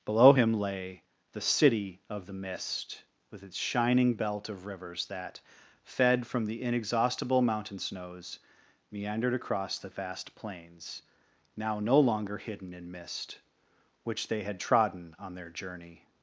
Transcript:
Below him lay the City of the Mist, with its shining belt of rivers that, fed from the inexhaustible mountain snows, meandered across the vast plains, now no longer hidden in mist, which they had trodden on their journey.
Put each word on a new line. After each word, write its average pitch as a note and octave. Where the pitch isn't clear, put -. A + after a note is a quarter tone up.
Below A#2
him A2+
lay F#2+
the G#2+
City G#2
of G2+
the G2
Mist, -
with G2
its F#2+
shining B2
belt G#2
of F#2+
rivers F2+
that, F#2
fed B2+
from A#2
the A2
inexhaustible A#2+
mountain G#2+
snows, F2+
meandered A2
across G2
the G2+
vast -
plains, E2+
now G#2+
no A#2+
longer G#2+
hidden G2
in F2
mist, -
which A2+
they G#2+
had G2
trodden F2+
on F#2
their F2
journey. F2